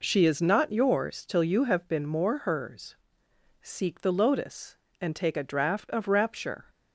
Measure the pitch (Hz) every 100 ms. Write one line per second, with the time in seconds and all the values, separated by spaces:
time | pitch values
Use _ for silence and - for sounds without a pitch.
0 | - 202 160 151 170 214 302 214 269 151
1 | 143 - - 180 165 196 254 175 _ 156
2 | 147 156 190 285 202 156 117 110 - -
3 | _ _ _ _ _ _ - - 185 -
4 | 190 180 233 247 - - - _ _ _
5 | 175 156 170 156 135 143 147 208 - 233
6 | 196 202 220 - 143 - - _ _